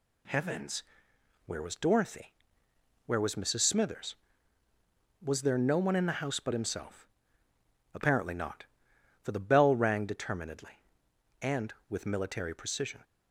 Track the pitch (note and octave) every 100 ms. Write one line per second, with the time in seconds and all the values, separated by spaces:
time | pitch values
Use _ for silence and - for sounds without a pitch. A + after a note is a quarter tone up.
0 | _ _ - C3+ E3+ - - - - -
1 | _ _ _ _ - E2 E2+ - D#3 A3+
2 | F#3 - - _ _ _ _ _ _ _
3 | - A#2 G#2 G#2 G2 A#2 - G#3+ G3 -
4 | - - _ _ _ _ _ _ _ _
5 | _ _ C#3 C#3 C#3 B2+ B2+ D#3+ F#3+ F#3
6 | F3+ - D3 - - A#2 A2 - C#2+ -
7 | - _ _ _ _ _ _ _ _ -
8 | D3 C3 F2 F2 D#2+ - - _ _ _
9 | _ _ - G2+ G2 C#3 C#3+ B2 A2+ G#2+
10 | G2+ G#2 - F#2 D#2+ D#2 - - _ _
11 | _ _ _ _ B2+ C#3 G#2+ - _ G2
12 | G#2 G2+ F#2+ - E2+ D#2+ - - C3+ -
13 | - _ _